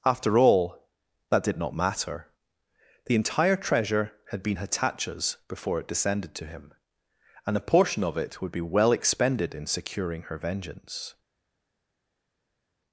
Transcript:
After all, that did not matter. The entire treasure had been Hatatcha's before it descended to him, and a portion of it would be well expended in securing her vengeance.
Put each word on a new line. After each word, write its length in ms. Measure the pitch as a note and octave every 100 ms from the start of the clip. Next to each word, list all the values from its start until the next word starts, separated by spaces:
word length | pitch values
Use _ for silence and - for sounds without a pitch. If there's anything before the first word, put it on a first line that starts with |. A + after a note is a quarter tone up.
After 360 | C3 B2 A2 A2
all, 500 | B2+ F#2+ F2 - _ _ _ _ _
that 140 | A2
did 140 | G#2 E2+
not 180 | D#2+
matter. 560 | D#2+ F#2 G2 - D2+ - _ _ _ _ _ _ _
The 100 | -
entire 400 | A#2 A2 - F3
treasure 580 | F#3+ - C3 G#2+ G#2+ G#2+ _ -
had 100 | G2
been 160 | G2+
Hatatcha's 840 | F#2+ G2 - C3 - - - - - _
before 300 | - G2+ E2+
it 80 | -
descended 480 | E2+ G2 G2+ F2+
to 120 | - D#2
him, 260 | D#2 C#2+ _ _ _ _ _ _ -
and 120 | - G#2
a 40 |
portion 420 | - E3 - -
of 140 | F2+ D#2
it 240 | D2 -
would 100 | F#2
be 100 | F2
well 320 | E2+ G2 A2+
expended 600 | A#2 - - B2+ B2+ E2+
in 140 | D2+ D2+
securing 560 | - - - F2+ E2
her 140 | - D#2
vengeance. 760 | E2+ F#2+ F2 - - - - _ _ _ _ _ _ _ _ _ _ _ _ _ _ _ _ _ _